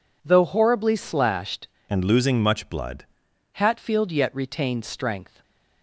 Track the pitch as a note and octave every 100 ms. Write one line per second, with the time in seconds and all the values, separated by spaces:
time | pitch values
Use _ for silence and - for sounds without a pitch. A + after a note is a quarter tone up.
0 | _ _ C#3 F3+ E3 G#3 A3 A#3+ A3 A3
1 | - D#3 A#2+ F#2 F#2+ - - _ _ G2
2 | F#2 A#2+ B2 B2 G#2+ G#2+ - D#2 B1 C2
3 | - _ _ _ _ - G#3 A#3 - G#3+
4 | G#3 D#3 B2+ C3+ C3 - C3+ A#2+ G#2+ -
5 | B2 G2 F#2+ _ _ _ _ _